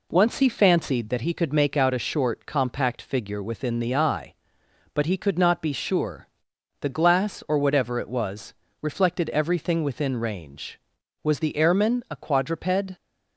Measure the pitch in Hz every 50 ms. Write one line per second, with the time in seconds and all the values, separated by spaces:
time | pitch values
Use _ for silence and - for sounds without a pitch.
0 | _ _ - 175 208 233 - - 269 247 - - 208 185 175 165 - - 139 123
1 | 110 107 123 120 113 165 165 - 170 135 143 151 147 143 - 147 131 131 123 120
2 | - - - 160 131 123 110 _ _ - - 147 131 127 - 143 139 123 - -
3 | - _ - 127 107 98 101 104 98 107 113 - - 120 117 117 120 117 127 139
4 | 160 147 107 80 65 - _ _ _ _ _ _ _ _ _ _ _ _ _ 147
5 | 143 151 190 180 - 202 165 165 180 175 175 - - 156 135 - - - 190 175
6 | 123 98 78 71 - _ _ _ _ _ _ _ _ _ _ _ - 143 123 -
7 | 165 170 175 185 202 202 - - - - 156 143 143 139 143 139 120 117 123 120
8 | 85 82 120 123 110 95 101 110 - - _ _ _ _ _ _ - 151 - -
9 | 190 175 - - 165 - - 156 151 156 175 160 - - 165 165 156 143 127 -
10 | 151 135 131 117 117 113 104 90 80 69 69 76 - - - _ _ _ _ _
11 | _ _ _ _ _ 151 151 - 160 151 - 147 156 165 180 196 208 226 240 247
12 | - _ 147 _ - - 147 135 135 131 165 - - 185 185 196 196 185 185 _
13 | _ _ _ _ _ _ _